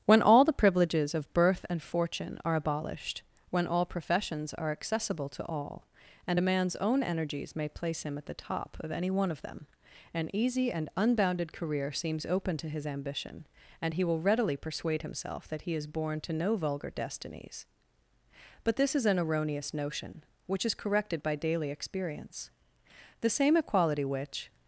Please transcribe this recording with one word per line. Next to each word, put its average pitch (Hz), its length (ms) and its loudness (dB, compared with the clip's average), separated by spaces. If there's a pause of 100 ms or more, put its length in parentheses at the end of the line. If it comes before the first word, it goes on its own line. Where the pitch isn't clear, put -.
When 214 180 8
all 240 200 10
the 294 100 4
privileges 175 600 4
of 156 200 -4
birth 175 360 4
and 170 120 -2
fortune - 640 -4
are 165 120 0
abolished, - 680 -4 (280)
when 175 180 0
all 175 180 2
professions 165 680 -2
are 156 160 -2
accessible 156 580 -4
to - 160 -8
all, - 400 -6 (400)
and 175 140 2
a 185 60 2
man's 185 340 2
own 254 260 2
energies 156 520 -4
may 151 120 -2
place 165 360 -4
him 143 140 -4
at 147 80 -10
the - 80 -8
top - 480 -8
of 160 100 -8
any 175 200 -2
one 190 200 2
of 151 100 -6
them, - 240 -12 (480)
an 160 200 -2
easy 247 380 0
and 156 240 -2
unbounded 185 580 2
career 147 380 -2
seems 156 340 -4
open 180 320 0
to 156 120 -6
his 151 180 -4
ambition, 143 580 -6 (360)
and 160 140 -2
he 180 80 2
will 165 180 2
readily 196 360 2
persuade 156 440 -4
himself - 480 -8
that 151 140 -6
he 165 120 -4
is 151 120 -4
born 156 340 -4
to - 120 -6
no 170 220 0
vulgar 147 340 -2
destinies. - 760 -8 (1000)
But 226 140 2
this 277 180 4
is 254 100 2
an 196 140 6
erroneous 151 540 0
notion, 147 500 -6 (240)
which 190 180 -2
is 226 100 2
corrected 202 460 0
by 151 140 0
daily 160 360 0
experience. - 800 -8 (680)
The 233 80 4
same 285 280 6
equality 160 480 4
which 135 440 -4 (200)